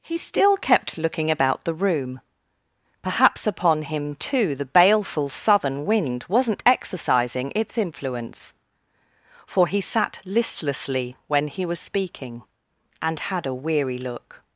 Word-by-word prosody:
He 335 Hz, -, -5 dB
still 395 Hz, +3 st, +3 dB
kept -, -, +1 dB
looking 160 Hz, -1 st, -2 dB
about 135 Hz, -4 st, +1 dB
the 165 Hz, -, -2 dB
room. 150 Hz, -8 st, -2 dB, 0.8 s
Perhaps -, -, +2 dB
upon 160 Hz, -3 st, +1 dB
him 145 Hz, -1 st, -5 dB
too 205 Hz, -, 0 dB
the 140 Hz, +1 st, -5 dB
baleful 175 Hz, -1 st, +3 dB
southern 145 Hz, -6 st, +2 dB
wind 140 Hz, -, -1 dB
wasn't 225 Hz, +2 st, 0 dB
exercising 130 Hz, -, +1 dB
its 220 Hz, +2 st, -2 dB
influence, 135 Hz, -, -2 dB, 0.9 s
for 180 Hz, -2 st, +2 dB
he 200 Hz, +2 st, -1 dB
sat 215 Hz, +4 st, +2 dB
listlessly 140 Hz, -, 0 dB
when 145 Hz, 0 st, +1 dB
he 180 Hz, +6 st, -5 dB
was 170 Hz, -1 st, -1 dB
speaking, 130 Hz, -, -2 dB, 0.6 s
and 160 Hz, -1 st, -2 dB
had 180 Hz, -5 st, -4 dB
a 135 Hz, -, -3 dB
weary 140 Hz, -1 st, -2 dB
look. 125 Hz, -1 st, -10 dB
155 Hz, 130 wpm, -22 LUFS, 135-195 Hz, 0.9 s, still